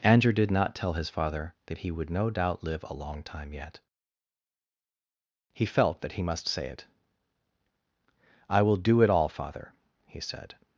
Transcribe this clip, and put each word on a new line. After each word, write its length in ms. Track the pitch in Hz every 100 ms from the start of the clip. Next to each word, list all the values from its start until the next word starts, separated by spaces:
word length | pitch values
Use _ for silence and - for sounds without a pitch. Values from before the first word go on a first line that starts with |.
Andrew 300 | 107 117 117
did 160 | 107 107
not 240 | 95 98
tell 180 | - 92
his 160 | 82 80
father 440 | - 78 76 78 _ -
that 120 | 82
he 120 | 92
would 180 | 82 78
no 200 | 87 110
doubt 340 | 104 90 87
live 200 | 80 78
a 100 | -
long 300 | 71 73 76
time 300 | - 73 73
yet. 260 | 71 69 - _ _ _ _ _ _ _ _ _ _ _ _ _ _ _ _ _
He 120 | -
felt 360 | 110 - 101 -
that 120 | -
he 100 | -
must 240 | 87 82 -
say 200 | - 65
it. 180 | 64 - _ _ _ _ _ _ _ _ _ _ _ _ _ _ _ -
"I 120 | 98
will 160 | 104 101
do 240 | 95 117
it 80 | 110
all, 200 | 90 78
Father," 440 | - 71 - - _ _ _
he 160 | _ -
said. 340 | - - - - _